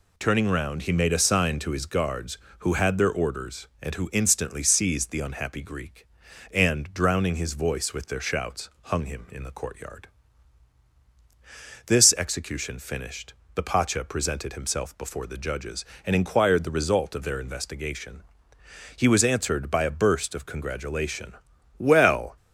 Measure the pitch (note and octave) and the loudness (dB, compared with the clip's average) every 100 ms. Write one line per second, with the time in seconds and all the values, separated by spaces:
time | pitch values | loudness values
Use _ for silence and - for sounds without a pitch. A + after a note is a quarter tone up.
0 | _ _ - G#2+ G#2+ F2+ D2 D#2 - F2 | _ _ 2 4 4 2 0 -4 0 2
1 | E2+ E2 - G2 E2+ D2 E2 C#2 C#2 F2+ | 2 2 4 4 2 -2 -4 -4 -2 -2
2 | D2+ B1+ B1 - - - F2+ F2 F#2+ F#2+ | -2 -4 -10 -14 -16 -4 0 2 2 4
3 | G2+ F2 D#2+ C2+ B1+ - - _ - E2 | 2 4 0 0 -10 -12 -16 _ -8 -4
4 | F2 G#2+ G#2+ - C#2 D2 C#2+ - G2+ D2+ | -2 0 2 2 0 -2 2 2 2 0
5 | - D#2 C#2+ C2+ C#2 D2 C#2+ C#2+ B1+ - | -2 -4 -6 -6 -8 -8 -10 -12 -14 -18
6 | _ _ - - - F#2+ F2+ D2 D2 - | _ _ -20 -20 -4 2 2 2 -6 2
7 | F2+ F#2 F#2+ D#2+ D#2+ D2 D#2+ C2+ - C#2+ | 2 4 2 0 -4 0 -2 0 -4 -6
8 | C2+ C2+ - D2+ A#1+ - - _ - F2 | -8 -6 -4 -4 -4 -10 -14 _ -4 -4
9 | C#2+ C2+ A#1 C#2 C2 - B1 - - - | -2 -10 -12 -14 -14 -10 -10 -10 -14 -16
10 | - _ _ _ _ _ _ _ _ _ | -20 _ _ _ _ _ _ _ _ _
11 | _ _ _ _ - - - - - A#2+ | _ _ _ _ -20 -18 -18 -20 2 8
12 | - - E2+ - - D2 - C2 - C#2 | 8 6 -4 -6 -6 -8 -8 -10 -8 -8
13 | A#1+ - - - _ - - F#2 E2+ - | -8 -12 -14 -20 _ -6 0 0 2 -4
14 | C2+ D2+ D2+ C#2+ - - C2 - B1 - | -4 -4 -4 -4 -8 -8 -4 -4 -6 -10
15 | C2 - A#1+ C2 D2+ D2 C2+ A#1+ - - | -10 -8 -8 -8 -6 -6 -8 -12 -14 -10
16 | - F#2 F2+ A#2 G#2 F2+ D#2+ D#2+ D2+ G2+ | 0 2 4 4 6 4 2 -2 2 0
17 | D2 - C#2+ C2+ C2 - - C#2+ D2+ C#2 | 0 -6 -6 -6 -8 -10 -10 -8 -8 -8
18 | - B1 - _ _ _ - - - - | -12 -16 -20 _ _ _ -20 -20 -20 2
19 | B2 A2 A#2+ B2+ - D2+ C#2 E2 D#2 D2+ | 6 6 6 2 0 -2 0 2 2 2
20 | G#2 F2 - C#2+ - D2+ C#2+ B1+ C#2+ D#2 | 4 4 -2 -8 -8 -8 -6 -8 -6 -4
21 | D2+ - - - _ _ _ - B2+ D#3 | -4 -6 -12 -18 _ _ _ -2 6 8
22 | A#2 B1+ A#1 - _ | 8 4 -4 -14 _